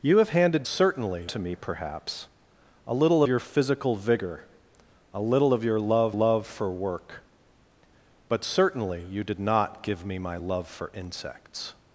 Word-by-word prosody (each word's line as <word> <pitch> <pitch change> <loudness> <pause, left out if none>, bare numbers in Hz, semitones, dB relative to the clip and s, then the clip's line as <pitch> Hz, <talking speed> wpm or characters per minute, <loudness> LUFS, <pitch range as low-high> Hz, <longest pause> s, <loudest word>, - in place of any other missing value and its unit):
You 165 +9 +6
have 220 -1 +7
handed 170 -5 +4
certainly 115 - +1
to 85 - -5
me, 90 -2 -5
perhaps, 90 - -7 0.6
a 115 - -2
little 160 +3 +6
your 125 -1 +2
physical 135 -2 0
vigor, 100 -6 -1 0.7
a 100 - -6
little 130 +6 +4
of 120 -2 +2
your 110 -2 +2
love 110 0 +2
love 110 +1 +2
for 105 -3 -5
work; 90 -1 -7 1.1
but - - 0
certainly 110 - +1
you 100 +2 -5
did 105 -1 -5
not 110 +1 +1
give 100 -5 -5
me 95 -2 -6
my 90 -2 -6
love 90 0 -4
for - - -10
insects. 90 -2 -9
110 Hz, 155 wpm, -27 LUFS, 95-130 Hz, 1.1 s, have